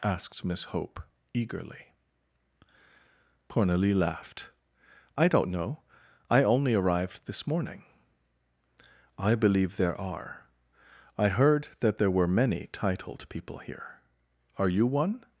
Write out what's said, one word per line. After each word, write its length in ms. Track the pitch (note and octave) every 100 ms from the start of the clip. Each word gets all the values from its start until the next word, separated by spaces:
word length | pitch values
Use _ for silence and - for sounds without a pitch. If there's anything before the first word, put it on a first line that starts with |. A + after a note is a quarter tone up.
asked 400 | G#2+ F2+ - -
Miss 220 | F#2+ E2+
Hope, 340 | - F2 E2 - - _ _
eagerly. 580 | A#2+ A2+ E2+ E2 - - _ _ _ _ _ _ _ _ _ _ _ _ _ _ _ _
Cornélie 460 | B2 F#2 F2+ G2+
laughed: 540 | F#2+ E2 D#2+ - - - _ _ _ _ - _ -
"I 100 | F3
don't 240 | C#3+ -
know. 280 | F2 F2 D3+ _ _ _ _ _
I 140 | B2
only 300 | A2 B2+ C#3
arrived 520 | A2 F#2 F2 F#2 -
this 200 | - -
morning." 380 | - E3 D3 - - _ _ _ _ _ _ _ _ _ - _ _ -
"I 180 | G2+
believe 400 | A2+ G#2+ G2 F#2 -
there 220 | F2 -
are. 460 | F#2+ E2 - - _ _ _ _ - - - -
I 120 | G#2
heard 400 | F#2+ C#3+ D3 D3 -
that 160 | A2+ G#2
there 140 | G2+
were 160 | F#2 F2
many 400 | G2 B2+ E2 -
titled 560 | - G2+ F#2 - - -
people 300 | E2 - F2
here. 420 | - - - - _ _ _ _ _ -
Are 120 | G2
you 180 | F2+ A#2+
one?" 380 | C#3 F3 B3 - _